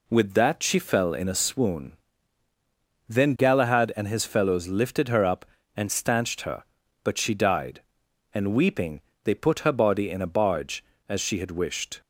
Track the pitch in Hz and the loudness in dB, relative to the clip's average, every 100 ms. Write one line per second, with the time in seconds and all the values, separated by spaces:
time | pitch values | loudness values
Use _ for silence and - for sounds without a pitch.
0 | _ 117 101 104 123 165 - 185 - 104 | _ 2 2 2 2 0 -2 -2 0 0
1 | 90 73 92 92 - - 113 82 64 - | 0 -2 -4 -2 -4 0 -2 -2 -10 -18
2 | _ _ _ _ _ _ _ _ _ _ | _ _ _ _ _ _ _ _ _ _
3 | - 113 143 131 131 135 120 120 113 107 | -4 2 2 4 4 4 4 2 2 -2
4 | 101 110 - 113 98 90 87 98 127 - | -4 -4 -2 0 2 0 -2 -2 -2 -2
5 | 131 117 95 90 - _ _ - 104 - | 0 2 2 -2 -8 _ _ -8 -6 -2
6 | - 117 120 - - 64 _ _ _ _ | 0 0 0 -6 -8 -10 _ _ _ _
7 | - - - 101 104 85 64 - _ _ | -4 -2 -4 2 2 2 -4 -14 _ _
8 | _ _ _ 107 101 110 190 - 85 76 | _ _ _ -4 0 2 0 0 -6 -8
9 | _ _ - 101 156 160 156 127 107 98 | _ _ -4 0 0 2 0 4 2 2
10 | 101 92 90 107 104 82 67 - _ _ | -2 -4 -2 0 0 0 -6 -12 _ _
11 | - 101 - 95 87 85 82 - - - | -8 -6 -4 -4 -4 -4 -4 -4 -10 -12